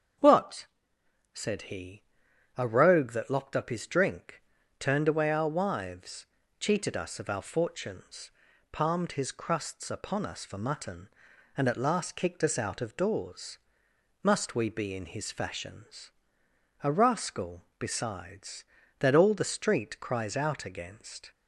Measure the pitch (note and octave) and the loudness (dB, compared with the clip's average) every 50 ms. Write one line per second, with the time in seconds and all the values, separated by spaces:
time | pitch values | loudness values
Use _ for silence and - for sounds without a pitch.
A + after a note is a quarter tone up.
0 | _ _ _ _ - D4 C#4 - - - - - - _ _ _ _ _ _ _ | _ _ _ _ 10 10 10 10 6 0 -14 -16 -16 _ _ _ _ _ _ _
1 | _ _ _ _ _ _ _ - - A#2 G#2 F#2 - - G#2+ F#2 F2+ F2+ G2 G#2+ | _ _ _ _ _ _ _ -8 -4 -4 -4 -4 -6 -10 -10 -10 -10 -14 -16 -20
2 | _ _ _ _ _ _ _ _ _ _ _ - B2 A#2 A2 B2 D3+ F3+ F#3 D#3+ | _ _ _ _ _ _ _ _ _ _ _ -4 -4 2 6 6 8 8 8 6
3 | C3+ A#2 A2+ A2+ - - C3 C3+ - - - C3 - - B2 G#2+ - - - E3+ | 4 2 -2 -4 -2 -2 -2 -4 -4 -2 -4 -4 -4 -2 -8 -8 -8 -2 2 2
4 | G3 D#3 F2+ E2+ _ - - - _ _ _ _ _ _ _ _ - C#3 C3+ D3 | 2 2 0 -6 _ -18 -20 -20 _ _ _ _ _ _ _ _ 0 0 2 4
5 | D#3 D#3 D3+ D#3 D3+ D3+ D#3 D#3 D#3+ D3+ D#3 E3+ G3 G3+ E3 A2 F#2+ F2+ F2+ F#2 | 2 2 2 2 2 2 2 2 0 0 0 0 -2 -2 -2 -4 -4 -8 -10 -12
6 | - - - - - _ _ _ _ _ _ _ - - G#3 G3+ - - - G2 | -14 -16 -16 -16 -18 _ _ _ _ _ _ _ 0 0 0 0 0 -4 -4 -4
7 | E2 - - - G#2 - G2+ G2 - - - D#3+ E3+ E3+ - - - A2+ F#2 F#2+ | -6 -6 -8 -10 -6 -4 -6 -6 -6 -4 0 0 0 0 -2 -8 -10 -10 -12 -12
8 | - _ - - - - _ _ _ _ _ _ _ _ - - D#3 D#3+ E3+ F3+ | -18 _ -16 -16 -16 -18 _ _ _ _ _ _ _ _ -4 -2 0 0 2 0
9 | F3 D#3+ - - C3+ - - - - - - C#3+ - - - _ - - A2 - | -2 -4 -2 -4 -4 -4 -6 -10 -4 -2 -2 -2 -2 -10 -12 _ -10 -10 -8 -10
10 | - - F#3+ G#3 F3 F#2 A2 - - - - G2 G#2+ C3 D3+ - - - F2+ F2 | -6 -6 -4 -4 -4 -6 -8 -12 -12 -12 -8 -6 -4 -4 -4 -4 -6 -12 -12 -12
11 | F#2 - _ _ - - - - _ _ _ - C3+ B2 A2 - B2 D3 E3+ F3+ | -16 -20 _ _ -20 -20 -20 -20 _ _ _ 0 0 0 2 2 0 2 0 0
12 | - - - - - F3 - - D#3+ D3+ - - A2 G2 F2+ - B2 A2 _ - | -2 -6 -6 -2 -4 -4 0 0 0 0 0 -2 -2 -4 -4 -6 -8 -8 _ -2
13 | F3 G#3+ G#3+ C3 F2+ F#2 - - - - - _ _ _ _ _ _ _ _ _ | 0 0 0 -2 -4 -6 -12 -14 -14 -14 -14 _ _ _ _ _ _ _ _ _
14 | _ _ _ _ - G3 G#3 - - - - B2 A2+ G#2+ - - G#2 G2 F#2+ F#2+ | _ _ _ _ 2 2 2 2 0 -2 0 0 0 0 -2 -4 -4 -4 -4 -8
15 | F2+ E2 - A2 - - - - A2 F2+ - - - G2 F#2 F#2+ G#2+ - - - | -8 -8 -10 -10 -10 -8 -6 -6 -6 -6 -6 -10 -10 -12 -14 -16 -20 -20 -20 -20
16 | - - _ _ _ _ _ _ _ _ _ _ _ _ _ _ - C#3+ D3 F#3 | -20 -20 _ _ _ _ _ _ _ _ _ _ _ _ _ _ -2 0 4 6
17 | A3+ B3+ A3+ - - - _ - F#2+ F2 F2 F2 - _ _ _ - G#2+ - - | 6 6 6 2 -4 -6 _ -6 -6 -6 -8 -16 -20 _ _ _ -6 -6 -4 -4
18 | B2+ A2+ G2+ F2+ F2 F2 F2 G#2 - - - - - _ _ _ _ _ _ _ | -4 -4 -6 -8 -10 -14 -18 -16 -16 -14 -14 -14 -18 _ _ _ _ _ _ _
19 | - C3 C3 D#3 F#3 G#3+ G#3+ - E3+ - - - - G#3+ G#3 C#3 G#2 - - _ | 4 6 8 8 8 8 4 2 -2 -4 -4 -2 0 2 2 2 0 -4 -12 _
20 | - - B2+ A#2 A2 G#2 G2+ C3+ C#3+ D#3 C#3 - - G2 F#2+ F#2+ F2 F2+ G2+ A2 | -6 -4 -4 -4 -2 -4 -4 -2 -2 -2 -2 -4 -10 -10 -10 -10 -10 -10 -14 -18
21 | - - - - - - _ _ _ | -18 -16 -16 -16 -16 -18 _ _ _